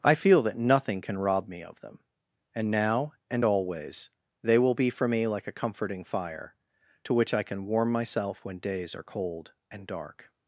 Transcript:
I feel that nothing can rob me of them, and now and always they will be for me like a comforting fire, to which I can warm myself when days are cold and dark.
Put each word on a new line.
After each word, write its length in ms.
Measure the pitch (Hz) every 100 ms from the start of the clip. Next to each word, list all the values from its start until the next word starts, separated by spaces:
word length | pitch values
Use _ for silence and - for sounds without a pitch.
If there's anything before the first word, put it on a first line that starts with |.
I 120 | -
feel 260 | 156 196 180
that 140 | 110 113
nothing 440 | 120 135 - 95
can 160 | - 98
rob 300 | 98 95 92
me 160 | 87
of 180 | 85 -
them, 180 | - - _ _ _ _ _
and 160 | 117 110
now 420 | 107 107 113 151 _ _
and 160 | 123
always 680 | 113 101 92 82 71 - - _ _ _
they 160 | 113 117
will 180 | 127
be 140 | 123 127
for 200 | - 123
me 180 | 113 113
like 200 | 104 -
a 60 |
comforting 520 | - 117 - 101 95
fire, 500 | 90 101 87 78 - _ _ _ _ _
to 100 | -
which 200 | 120 113
I 100 | 110
can 220 | - 98
warm 260 | 98 110 117
myself 540 | 117 113 - 101 95
when 140 | 98 92
days 360 | 101 95 87
are 80 | 87
cold 500 | - 110 92 82 80 _ _
and 140 | 104
dark. 460 | 92 90 73 - - _